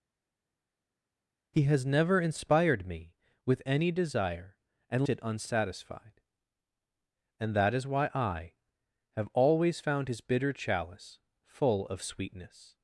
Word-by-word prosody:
He 150 -2 +4
has 135 -3 +3
never 165 +7 +4
inspired 155 - +3
me 85 -1 -12 0.3
with 130 0 +1
any 150 +6 +2
desire 95 - -3 0.3
and 135 +3 +1
it 120 - 0
unsatisfied, 110 -1 -5 1.2
and 110 -1 -3
that 100 +3 +4
is 130 +1 -2
why 140 +2 +1
I 90 -11 -3 0.6
have 110 -1 -5
always 160 +6 +4
found 140 -3 -2
His 115 -3 -5
bitter 130 +4 0
chalice 90 -9 -5 0.2
full 100 -1 0
of 95 0 -8
sweetness. 95 -2 -10
125 Hz, 115 wpm, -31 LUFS, 100-145 Hz, 1.2 s, He